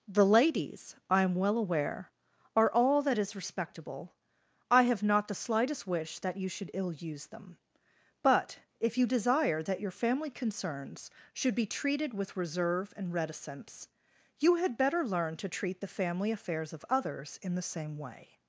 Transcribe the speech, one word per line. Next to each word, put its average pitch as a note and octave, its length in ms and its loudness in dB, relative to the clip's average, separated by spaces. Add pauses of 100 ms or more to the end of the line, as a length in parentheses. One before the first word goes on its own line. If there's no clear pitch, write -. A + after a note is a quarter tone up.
"The G3+ 180 6
ladies, A3 680 2 (160)
I F#3+ 100 6
am F#3 140 2
well G3+ 240 2
aware, E3 520 -2 (440)
are A3+ 160 6
all C4+ 320 4
that B3+ 160 2
is G3+ 160 -2
respectable. E3 800 -8 (560)
I B3 120 8
have A#3+ 200 2
not G#3 240 4
the G3 80 -4
slightest B3 500 -2
wish E3 320 -2
that F#3 200 -4
you F#3+ 100 -4
should F3+ 240 -6
ill F#3 220 -4
use D3+ 320 -8
them. - 320 -16 (640)
But B3 380 2 (200)
if A3 160 -2
you B3+ 100 4
desire A#3 560 2
that F#3+ 200 -2
your G3 100 -4
family C4+ 380 -2
concerns D#3+ 800 -6 (240)
should A#3+ 220 0
be A3+ 100 0
treated C#4 480 -2
with G3 240 -6
reserve F3 580 -2
and F3+ 160 -4
reticence, D#3 760 -6 (480)
you F4 180 6
had E4 220 0
better C#4+ 280 2
learn E3+ 300 -2
to F#3 140 -6
treat - 320 -6
the G3 60 -6
family F#3 440 -2
affairs D#3+ 400 -4
of D3+ 160 -12
others D#3+ 540 -4
in F3+ 140 -4
the F3+ 60 -2
same D3+ 360 -8
way." - 400 -14 (120)